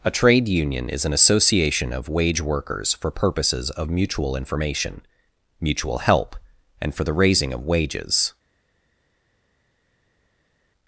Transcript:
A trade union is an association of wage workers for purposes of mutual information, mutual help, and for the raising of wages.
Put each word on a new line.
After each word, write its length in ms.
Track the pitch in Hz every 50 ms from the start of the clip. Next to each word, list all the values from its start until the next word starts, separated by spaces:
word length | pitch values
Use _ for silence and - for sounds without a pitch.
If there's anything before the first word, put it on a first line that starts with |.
| -
A 80 | 92
trade 360 | - - - 120 120 127 123
union 420 | 107 92 85 76 71 67 64 62 -
is 160 | - 69 -
an 80 | 80 73
association 800 | 73 - - 104 107 - - 113 92 80 73 71 - - 62 62
of 160 | 65 62 -
wage 320 | 76 85 85 85 82 78
workers 520 | 73 73 76 71 - - - 50 50 - -
for 180 | - - 80
purposes 580 | - - - 95 80 78 73 - - 64 64 67
of 200 | - - 78 76
mutual 440 | 85 90 98 98 - - 76 67 65
information, 680 | 65 67 - - 76 78 76 69 - - - 50 - _ _ _ _ _ _ _ _ _ _ _ _
mutual 400 | 82 78 69 - - 65 60 62
help, 360 | - - 95 67 53 - - - - - - _ _ _ _ _
and 140 | - 76 71
for 80 | - 73
the 100 | 73 78
raising 400 | 82 95 95 95 - 73 67 64
of 100 | 60 65
wages. 720 | 76 85 85 78 71 - - 50 - - - - - - _ _ _ _ _ _ _ _ _ _ _ _ _ _ _ _ _ _ _ _ _ _ _ _ _ _ _ _ _ _ _ _ _ _ _ _ _ _ _ _ _ _ _ _ _ _ _ _ _ _